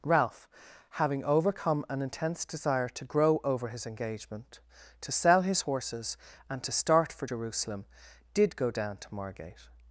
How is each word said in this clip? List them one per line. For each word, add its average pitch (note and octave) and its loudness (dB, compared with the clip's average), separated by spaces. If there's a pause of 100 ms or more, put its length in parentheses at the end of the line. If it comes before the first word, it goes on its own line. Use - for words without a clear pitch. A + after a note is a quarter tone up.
Ralph D3 2 (480)
having C#3+ 0
overcome D#3+ 2
an C#3 -2
intense D#3+ -4
desire C3 -2
to - -12
grow D#3 4
over B2 -2
his A#2 -10
engagement, A2 -8 (400)
to - -8
sell F3 6
his F#3 0
horses, B2 -6 (320)
and C3 -4
to C3 -6
start D#3+ 4
for - -8
Jerusalem, A2+ -6 (460)
did G#3 2
go B2 0
down G#2 -4
to - -16
Margate. G2 -10 (220)